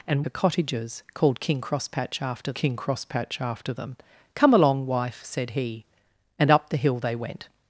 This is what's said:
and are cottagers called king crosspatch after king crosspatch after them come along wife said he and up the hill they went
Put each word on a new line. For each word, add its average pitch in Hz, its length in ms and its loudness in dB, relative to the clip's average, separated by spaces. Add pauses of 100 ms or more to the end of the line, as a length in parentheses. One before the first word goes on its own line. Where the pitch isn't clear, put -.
and 147 180 0
are - 60 -4
cottagers 131 720 -2 (100)
called 139 260 2
king 139 220 -2
crosspatch - 600 -4
after 127 320 -6
king 127 240 0
crosspatch - 640 -4
after 123 340 -6
them 123 220 -10 (380)
come 277 200 6
along 139 320 6
wife 123 380 -4
said 120 280 -6
he 113 340 -6 (540)
and 143 100 4
up 151 200 4
the 156 80 -2
hill 123 220 2
they 120 160 -2
went 117 320 -10 (220)